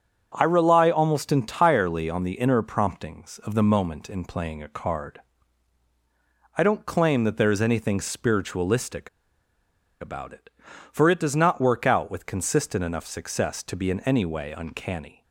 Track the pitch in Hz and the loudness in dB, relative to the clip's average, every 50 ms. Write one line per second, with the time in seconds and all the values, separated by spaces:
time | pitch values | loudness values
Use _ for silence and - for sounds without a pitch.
0 | _ _ _ _ _ _ - - 147 160 175 175 165 170 165 170 165 170 165 156 | _ _ _ _ _ _ 0 2 2 4 4 4 6 6 6 6 6 4 4 2
1 | 156 160 151 135 - - 156 139 110 - - - 175 170 151 113 92 87 82 82 | 2 2 2 -2 0 0 0 0 0 -2 0 2 4 4 4 4 2 0 -2 -2
2 | 80 80 82 90 92 90 95 - 123 135 131 113 107 - - 117 104 95 - _ | -4 -2 -2 -2 -2 -4 -2 -2 0 2 2 2 0 0 -2 0 0 0 -2 _
3 | - 78 82 85 82 - - - - 117 104 113 107 104 104 104 95 85 78 73 | -14 -14 -14 -16 -18 -18 -20 -12 -10 -4 0 2 4 4 4 2 0 -2 -6 -10
4 | - - 107 92 87 - - - 85 80 78 76 76 73 _ - - 92 82 76 | -14 -10 -10 -10 -10 -8 -8 -8 -6 -6 -8 -10 -14 -14 _ -8 -6 -4 -4 -4
5 | 73 73 _ - _ _ _ _ _ _ _ _ _ _ _ _ _ _ _ _ | -8 -12 _ -20 _ _ _ _ _ _ _ _ _ _ _ _ _ _ _ _
6 | _ _ _ _ _ _ _ _ _ _ _ - 170 202 214 - - - - 175 | _ _ _ _ _ _ _ _ _ _ _ 0 2 2 0 0 -6 -4 0 2
7 | 165 156 143 123 113 107 101 - 113 107 104 95 110 117 120 113 - 110 101 95 | 2 4 4 2 2 0 2 2 2 2 2 2 2 0 0 0 0 -2 -2 -2
8 | - - - - - 127 110 101 92 - - 92 90 90 113 120 - - - 82 | -2 -6 -10 -2 0 0 0 0 -2 -4 -4 -2 0 2 0 0 0 -6 -12 -14
9 | _ - _ _ _ _ _ _ _ _ _ _ _ _ _ _ _ _ _ _ | _ -16 _ _ _ _ _ _ _ _ _ _ _ _ _ _ _ _ _ _
10 | 87 82 76 69 65 64 - - _ - _ _ _ - - - - - _ - | -14 -12 -10 -12 -12 -12 -16 -20 _ -20 _ _ _ -20 -20 -20 -20 -12 _ 2
11 | 151 165 185 175 165 147 131 151 165 180 - - 131 127 117 - - 135 117 90 | 4 4 4 2 0 -2 2 4 4 4 4 4 2 2 2 2 2 2 2 2
12 | 73 - 92 90 - - - 95 85 - - 151 - - - 98 90 82 85 80 | 0 -4 -8 -10 -8 -6 -6 -4 -4 0 0 0 0 0 -4 -4 -2 -2 -4 -6
13 | - - - - - - - - 98 80 - - - - - 90 95 92 90 98 | -8 -8 -12 -12 -10 -8 -4 -4 -4 -4 -4 -10 -10 -10 -6 -4 -2 -2 -2 -2
14 | - 131 135 127 95 82 80 78 73 73 78 87 82 - - - - - 92 80 | 0 0 0 0 0 -2 -4 -6 -8 -8 -10 -10 -10 -12 -12 -10 -8 -8 -8 -8
15 | 71 - - _ _ _ | -10 -14 -20 _ _ _